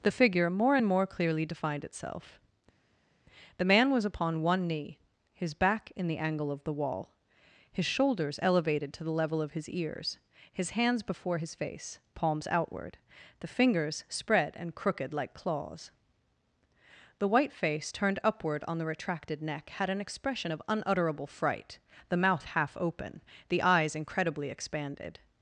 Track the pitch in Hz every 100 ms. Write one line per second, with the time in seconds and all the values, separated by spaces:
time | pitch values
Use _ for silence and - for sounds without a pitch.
0 | 208 - 247 180 170 185 247 277 214 185
1 | 190 - 170 156 156 170 156 147 - -
2 | - - - - _ _ _ _ _ _
3 | _ _ _ - - - 180 202 269 262
4 | 202 - 165 160 160 185 175 156 147 -
5 | _ _ _ _ 170 147 185 214 - -
6 | 175 156 156 156 147 143 160 147 139 92
7 | - _ _ _ _ _ _ - 175 -
8 | 269 202 147 - 185 180 160 151 143 -
9 | 160 160 156 160 151 165 - 180 156 -
10 | - - _ - - - 175 214 240 247
11 | - 180 180 170 160 - 156 - - -
12 | _ - 165 156 - 175 160 - - -
13 | _ - - _ - - 254 180 151 151
14 | - - - 214 147 - 170 - 202 -
15 | 131 147 127 - 190 151 - 82 - _
16 | _ _ _ _ _ _ _ _ - -
17 | - _ 202 233 294 - 165 151 - -
18 | 196 196 220 - 160 147 - 165 160 156
19 | - 170 - 151 156 147 - - 185 196
20 | 202 - 269 254 - 156 - 214 - 185
21 | 165 147 143 - 151 - - - _ -
22 | - 175 190 170 - 165 147 - 170 -
23 | - - - - _ 175 180 180 156 156
24 | 156 - 170 147 143 - - 156 143 143
25 | 82 165 _ _